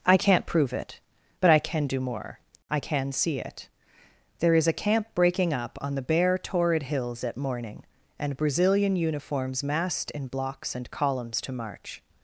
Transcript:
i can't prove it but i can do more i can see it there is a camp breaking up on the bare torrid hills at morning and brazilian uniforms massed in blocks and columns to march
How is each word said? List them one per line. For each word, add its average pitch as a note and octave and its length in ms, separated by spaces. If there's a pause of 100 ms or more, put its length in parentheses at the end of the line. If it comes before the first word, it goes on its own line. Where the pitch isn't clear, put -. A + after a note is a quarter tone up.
i F#3 120
can't F#3 280
prove D3 280
it - 260 (420)
but F3+ 100
i D#3 100
can D3+ 280
do C3+ 140
more B2 380 (320)
i D3 100
can C#3 340
see D3 260
it - 300 (720)
there E3 160
is D#3+ 120
a D#3+ 60
camp G#3+ 420
breaking F3 380
up A#2+ 280
on C#3 140
the C3+ 80
bare F3+ 360
torrid E3+ 440
hills B2 400
at A#2+ 140
morning B2 480 (340)
and C#3+ 180
brazilian F#3+ 600
uniforms C#3+ 680
massed D#3+ 480
in C3+ 160
blocks C3+ 480
and B2 160
columns B2+ 520
to C3 100
march A2+ 500 (220)